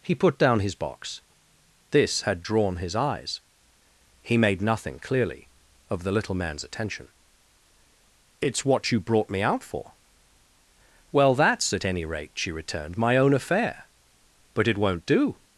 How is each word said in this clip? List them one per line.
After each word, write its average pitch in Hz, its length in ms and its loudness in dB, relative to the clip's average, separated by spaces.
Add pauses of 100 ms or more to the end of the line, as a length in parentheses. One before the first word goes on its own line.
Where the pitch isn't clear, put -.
He - 140 -2
put 170 220 2
down 123 220 4
his 98 160 -2
box - 460 -10 (680)
this - 300 2
had 92 220 -2
drawn 101 360 0
his 87 180 -6
eyes. 110 460 -4 (800)
He 120 160 0
made 101 240 4
nothing, 107 380 -2
clearly, 95 500 -4 (400)
of 87 140 -4
the 95 80 -2
little 101 240 -2
man's 82 280 -6
attention. - 460 -8 (1300)
"It's - 240 -2
what 131 260 2
you 113 100 2
brought 110 280 0
me 98 120 -2
out 175 220 0
for?" - 300 -10 (1160)
"Well, 139 240 6
that's, 170 380 2
at 95 120 -2
any 90 200 0
rate," 78 300 -8
she - 160 -6
returned, 80 460 -8
"my 117 200 2
own 139 160 6
affair. 180 540 -2 (680)
But 110 140 0
it 107 100 0
won't 98 300 0
do?" 247 320 0 (200)